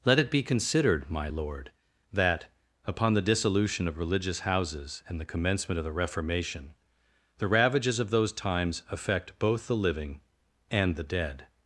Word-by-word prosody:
"Let 130 -1 +7
it 155 -6 +4
be 145 - +4
considered, 115 - +2
my 75 -1 -3
lord, 75 -2 -7 0.4
that, - - +2 0.4
upon 115 -1 +1
the 105 - +4
dissolution 105 -2 +2
of 80 -1 -5
religious 90 +1 -1
houses 80 -6 -2
and 85 -2 -7
the 80 - -8
commencement 90 +2 -1
of 80 - -3
the 80 - -5
Reformation, 85 -2 -3 0.7
the - - -1
ravages 125 +3 +4
of 120 -4 -1
those 110 -2 +3
times 90 -3 -2
affect - - -3
both 115 +2 +1
the 120 - 0
living 75 -7 -2 0.5
and 95 -4 +2
the 85 - -5
dead. 80 -8 -4
90 Hz, 160 wpm, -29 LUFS, 80-110 Hz, 0.7 s, Let